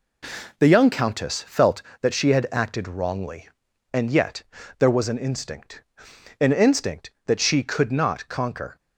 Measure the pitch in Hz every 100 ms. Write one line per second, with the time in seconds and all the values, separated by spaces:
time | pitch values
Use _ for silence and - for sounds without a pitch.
0 | _ _ - - - _ 147 196 262 -
1 | 113 107 85 - - - 117 - - -
2 | 123 - 143 135 123 120 110 113 90 90
3 | 90 95 90 85 _ _ _ _ _ 127
4 | 117 151 - - _ - - _ 131 123
5 | 113 120 131 127 - 71 _ - _ _
6 | - - - _ 139 143 233 277 98 80
7 | - _ - 110 - 147 120 - 113 135
8 | 143 78 - - 123 90 - - _